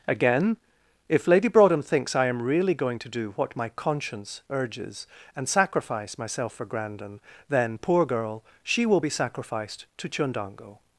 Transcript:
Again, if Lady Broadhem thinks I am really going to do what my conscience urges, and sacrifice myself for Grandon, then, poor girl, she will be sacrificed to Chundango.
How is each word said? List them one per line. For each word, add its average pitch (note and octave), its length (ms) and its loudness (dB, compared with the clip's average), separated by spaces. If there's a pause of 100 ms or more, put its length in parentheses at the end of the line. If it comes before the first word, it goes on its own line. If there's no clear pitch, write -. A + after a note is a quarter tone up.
Again, C3+ 500 4 (500)
if D#3+ 200 2
Lady F#3+ 200 6
Broadhem F#3+ 360 8
thinks C3+ 320 0
I C3 120 4
am B2 140 0
really E3 320 2
going B2+ 260 -2
to A2+ 100 -14
do A2 260 -6
what C#3 200 -4
my A#2 140 -4
conscience C3 800 -6
urges, A#2+ 580 -6 (280)
and C3+ 140 -6
sacrifice B2+ 680 0
myself A2+ 360 -6
for - 120 -10
Grandon, G#2 540 -8 (300)
then, A#2 280 0
poor F3 280 2
girl, A2+ 380 -4 (200)
she - 220 0
will G3+ 160 4
be D3+ 100 -2
sacrificed A#2+ 760 -6 (120)
to D#3 120 -8
Chundango. G#2+ 720 -6 (180)